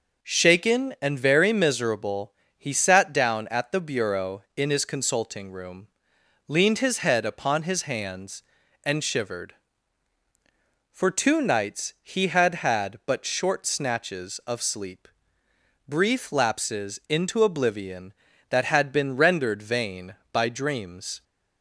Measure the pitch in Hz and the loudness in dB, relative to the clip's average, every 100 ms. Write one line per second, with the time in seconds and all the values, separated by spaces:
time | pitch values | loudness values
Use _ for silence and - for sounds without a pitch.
0 | _ _ - - 175 175 226 240 269 - | _ _ -4 4 6 6 4 0 0 -4
1 | 143 143 135 143 190 220 160 120 117 104 | -4 2 4 6 4 4 2 2 -2 -2
2 | 104 101 101 _ _ _ 143 135 - 185 | -4 -4 -6 _ _ _ -6 0 6 6
3 | 185 139 120 110 110 117 - 190 156 127 | 6 2 2 0 -2 -4 -2 -6 -2 -2
4 | 110 95 95 98 _ - 143 143 - 143 | 0 0 -4 -8 _ -4 -2 0 -2 -4
5 | - 123 110 107 98 92 90 92 104 _ | -2 -2 -4 -10 -12 -12 -14 -16 -20 _
6 | _ _ _ _ - 156 202 220 262 233 | _ _ _ _ -2 4 4 4 0 0
7 | 175 120 107 - 139 151 160 185 - 117 | 2 2 0 -4 -2 -2 -2 -6 -4 -6
8 | 101 92 98 - _ _ _ _ 147 151 | -6 -10 -14 -18 _ _ _ _ -4 -2
9 | - 131 98 90 92 _ _ _ _ _ | -2 -2 -4 -8 -12 _ _ _ _ _
10 | _ _ _ _ _ _ _ _ _ - | _ _ _ _ _ _ _ _ _ -2
11 | 185 - 269 320 233 117 104 - - _ | 0 2 2 2 2 2 0 -6 -12 _
12 | - 190 190 180 175 175 143 110 98 107 | -8 -2 2 4 2 2 -2 0 -2 -8
13 | - 127 - - 185 190 - - 139 117 | -4 -4 -2 -2 -2 -2 -4 -4 -2 -4
14 | - 95 90 - - 120 - 110 98 92 | -6 -10 -10 -12 -8 -4 -4 -4 -8 -10
15 | - _ _ _ _ _ _ _ - 147 | -20 _ _ _ _ _ _ _ -6 0
16 | 208 254 - 143 117 - - 107 101 - | 2 0 -2 2 2 0 -4 -6 -8 -12
17 | _ 156 180 233 220 156 123 104 95 92 | _ -2 0 2 2 4 0 0 -10 -12
18 | 92 _ _ _ _ 127 127 151 143 143 | -14 _ _ _ _ 0 4 2 2 0
19 | 139 131 165 175 127 104 104 120 107 92 | 0 4 4 4 -2 -4 -2 -2 -2 -8
20 | 92 98 _ 120 117 120 143 135 92 90 | -14 -18 _ -2 0 -2 -4 -4 -8 -12
21 | - - _ _ _ _ | -12 -12 _ _ _ _